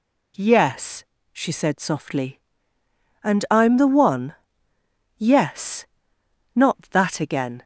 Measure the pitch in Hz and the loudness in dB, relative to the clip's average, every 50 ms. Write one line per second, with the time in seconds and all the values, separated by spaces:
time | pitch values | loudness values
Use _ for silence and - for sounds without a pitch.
0 | _ _ _ _ _ _ _ - 196 220 233 214 165 135 123 - - - - - | _ _ _ _ _ _ _ -4 2 4 4 4 4 2 -2 -8 -14 -16 -16 -18
1 | _ _ _ _ _ _ _ - - - - - - 151 147 _ - - 156 139 | _ _ _ _ _ _ _ -10 -8 -8 -6 -2 -2 -4 -4 _ -6 -6 -6 -8
2 | - - - 135 131 131 139 _ _ _ _ _ _ _ _ _ _ _ _ _ | -8 -8 -6 -6 -6 -6 -10 _ _ _ _ _ _ _ _ _ _ _ _ _
3 | _ _ _ _ - 214 208 202 - - 214 220 226 226 247 247 285 269 269 294 | _ _ _ _ -4 -2 -2 -2 0 0 2 2 4 4 4 4 2 4 4 4
4 | 277 202 135 123 123 147 - _ _ _ _ _ _ _ _ _ _ _ _ _ | 4 2 2 -2 -6 -10 -14 _ _ _ _ _ _ _ _ _ _ _ _ _
5 | _ _ _ _ 220 226 269 277 180 131 - - - - - - - _ _ _ | _ _ _ _ 0 2 2 2 2 0 -6 -14 -14 -14 -14 -16 -18 _ _ _
6 | _ _ _ _ _ _ _ _ _ _ _ 240 269 262 - _ - _ - 185 | _ _ _ _ _ _ _ _ _ _ _ 2 2 2 2 _ -12 _ 0 0
7 | 190 165 - - 165 - 160 139 127 123 120 120 - | 0 0 -4 -8 -6 -4 -4 -6 -6 -6 -10 -14 -16